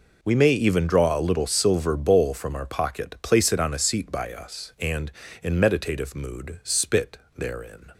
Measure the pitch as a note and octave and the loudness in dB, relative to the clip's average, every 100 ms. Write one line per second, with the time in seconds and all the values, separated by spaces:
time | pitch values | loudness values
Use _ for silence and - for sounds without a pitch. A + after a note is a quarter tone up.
0 | _ _ G#2+ B2 D3 B2 A2 F2+ E2 F2+ | _ _ 0 4 4 4 2 2 4 4
1 | E2 D2+ E2+ E2+ C#2+ - G#2 F2+ D#2+ D2 | 4 2 0 0 0 0 2 2 0 -2
2 | D2 F#2+ C#2+ C2+ D2 C#2 C#2 - D2+ - | 4 4 4 -2 -8 -8 -8 -4 -6 -6
3 | G#1 - - A#2 - F2+ D#2+ C#2 - A2 | -12 -12 2 2 2 0 -2 -2 -2 -4
4 | - C2 A#1+ A#1 - - - _ E2 D#2 | -6 -8 -8 -12 -16 -16 -18 _ -6 -4
5 | D2+ - - - - F2 G#2 E2 - D2 | -6 -12 -20 -10 -4 2 2 2 -4 -6
6 | C2+ C#2+ C2+ B1 C#2 E2+ - - - - | -8 -10 -10 -10 -12 -14 -4 -4 0 -2
7 | - - _ - B1 A#1+ A#1 G#1 - | -2 -16 _ -10 -8 -8 -14 -20 -20